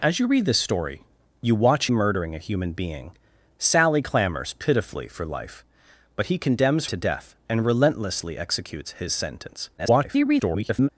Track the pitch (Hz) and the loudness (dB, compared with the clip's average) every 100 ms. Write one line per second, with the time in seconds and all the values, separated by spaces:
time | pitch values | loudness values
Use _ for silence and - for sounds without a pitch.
0 | 147 175 247 269 185 113 - 92 76 69 | 0 0 2 2 2 0 0 -2 -2 -8
1 | _ _ _ _ 117 107 120 143 - 117 | _ _ _ _ 0 4 4 4 2 2
2 | 104 95 82 80 - 98 90 87 90 73 | 2 0 -4 -8 -4 -4 -2 -4 -6 -6
3 | 67 - _ _ _ _ - 165 165 151 | -12 -20 _ _ _ _ 2 4 4 2
4 | 127 127 95 76 64 - - 123 - 71 | 2 2 2 -2 -8 -6 0 0 0 -10
5 | 62 - 82 67 57 - _ _ _ _ | -10 -8 -6 -6 -10 -16 _ _ _ _
6 | _ - - 175 - 120 131 156 - 95 | _ -6 -2 0 0 2 2 2 -2 -4
7 | 95 69 - _ - 113 113 120 143 - | -2 -4 -8 _ -4 0 2 4 2 2
8 | 101 - 85 71 87 - 90 78 - - | -6 -6 -8 -8 -6 -6 -8 -12 -12 -10
9 | 85 - 80 60 - - - - - 123 | -6 -4 -6 -8 -16 -14 -16 -6 4 4
10 | 143 277 285 294 92 87 107 95 139 | 4 0 2 2 2 -2 -2 0 0